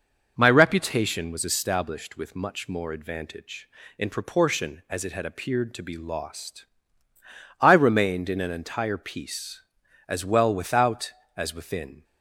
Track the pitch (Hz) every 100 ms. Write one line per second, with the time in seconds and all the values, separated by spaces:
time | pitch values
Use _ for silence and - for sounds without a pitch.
0 | _ _ _ - 120 131 165 190 - 123
1 | 104 - 85 82 87 - - 92 82 76
2 | - - 80 92 98 - - 87 85 78
3 | 78 82 78 82 - - - - - -
4 | 104 - - 175 160 - 76 76 _ 92
5 | 92 90 82 - - 123 117 - 90 82
6 | 82 80 76 - - - _ _ _ _
7 | _ _ - - - _ 139 175 135 107
8 | 101 90 90 95 90 85 82 - 110 101
9 | - 92 - - - - _ _ _ _
10 | - 92 92 113 113 95 87 120 123 110
11 | - _ _ - 82 82 - 92 69 71
12 | _ _